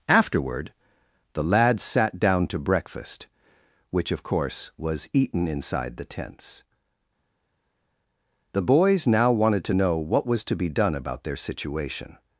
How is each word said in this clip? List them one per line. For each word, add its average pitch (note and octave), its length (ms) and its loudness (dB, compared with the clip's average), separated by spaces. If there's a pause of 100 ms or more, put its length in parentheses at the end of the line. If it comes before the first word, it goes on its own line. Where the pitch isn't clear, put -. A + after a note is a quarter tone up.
Afterward D2+ 640 2 (600)
the D#2 100 -2
lads A2 380 4
sat A2 380 0
down F#2 260 4
to F2 140 -6
breakfast, - 680 -2 (640)
which, F2+ 220 -2
of E2 100 -4
course, - 560 -4
was D#2+ 360 -4
eaten F2+ 340 0
inside C#2 480 -4
the - 80 -10
tents. - 640 -12 (1900)
The G2 100 0
boys E3+ 460 4
now A#2 240 4
wanted G#2+ 320 2
to F#2+ 100 0
know F#2+ 240 2
what D#2+ 300 0
was A#2+ 180 -2
to G2 100 -2
be F2 140 -2
done F#2 240 0
about C2 300 -6
their D2 140 -4
situation. - 800 -8 (240)